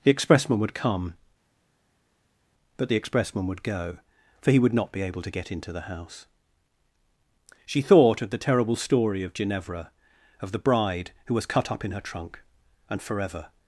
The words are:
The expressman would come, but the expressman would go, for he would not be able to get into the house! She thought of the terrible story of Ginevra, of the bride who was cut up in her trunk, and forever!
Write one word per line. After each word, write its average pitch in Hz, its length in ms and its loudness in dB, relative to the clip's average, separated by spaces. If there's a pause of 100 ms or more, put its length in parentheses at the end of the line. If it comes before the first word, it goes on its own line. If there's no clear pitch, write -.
The 139 80 8
expressman 139 480 0
would 107 140 -4
come, 90 420 -4 (1600)
but 127 120 -2
the 113 60 2
expressman 107 520 0
would 92 160 -6
go, 87 340 -6 (440)
for 139 100 2
he 135 80 6
would 120 140 4
not 113 180 0
be 95 100 -6
able 92 200 -4
to 90 100 -8
get 90 200 -8
into 87 220 -8
the 85 80 -6
house! 85 440 -12 (1400)
She - 160 -2
thought 135 400 8
of 113 80 -6
the 117 80 -4
terrible 120 380 2
story 110 480 0
of 92 100 -8
Ginevra, 92 580 -6 (500)
of 98 120 -8
the 110 60 -4
bride 104 520 0 (140)
who - 80 -4
was 110 120 -2
cut - 260 -2
up - 120 -8
in 104 80 -6
her 101 100 -8
trunk, - 400 -12 (480)
and 104 120 -6
forever! 95 480 -8 (180)